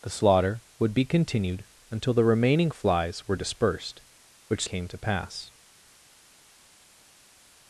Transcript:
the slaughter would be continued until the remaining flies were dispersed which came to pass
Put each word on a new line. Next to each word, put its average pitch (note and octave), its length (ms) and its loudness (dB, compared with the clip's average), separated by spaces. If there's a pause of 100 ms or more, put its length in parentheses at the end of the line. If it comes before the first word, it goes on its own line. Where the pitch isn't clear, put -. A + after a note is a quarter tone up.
the - 60 -8
slaughter G2 540 2 (160)
would A2+ 140 0
be B2+ 120 2
continued G2+ 600 -2 (260)
until A#2 220 -2
the A#2 120 4
remaining B2+ 460 4
flies E2+ 560 -2
were G2 80 0
dispersed - 680 -4 (460)
which - 160 -4
came F2+ 260 -6
to - 80 -14
pass - 560 -6 (2250)